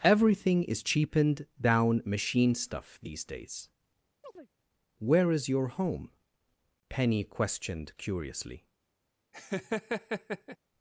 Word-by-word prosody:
Everything 200 -4 +6
is 180 - -3
cheapened 150 -2 +2
down 115 -1 +4
machine 120 +4 +2
stuff 120 - -6
these - - -8
days." - - -10 1.3
"Where 165 +9 +4
is 150 -5 0
your 135 -1 +1
home?" 125 - -4 0.8
Penny 115 -6 +1
questioned 80 -5 -4
curiously. 75 - -7
125 Hz, 85 wpm, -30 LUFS, 110-165 Hz, 1.3 s, Everything